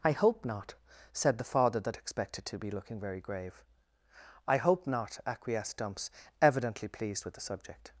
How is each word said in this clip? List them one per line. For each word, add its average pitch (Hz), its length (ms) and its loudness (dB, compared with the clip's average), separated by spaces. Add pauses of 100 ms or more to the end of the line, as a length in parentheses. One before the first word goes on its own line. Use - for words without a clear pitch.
I 156 100 4
hope 214 320 4
not," 104 280 -4 (400)
said 127 240 2
the 127 140 -8
father 120 300 6
that 110 140 -2
expected - 500 -6
to - 120 -8
be, 101 140 -6
looking 104 280 -6
very 95 220 -6
grave." 92 420 -8 (840)
I 135 100 4
hope 175 300 2
not," 120 400 -2
acquiesced 113 500 -4
Dumps, 101 320 -6 (320)
evidently 127 460 4
pleased 104 360 -6
with 87 120 -8
the - 120 -12
subject. - 420 -10 (120)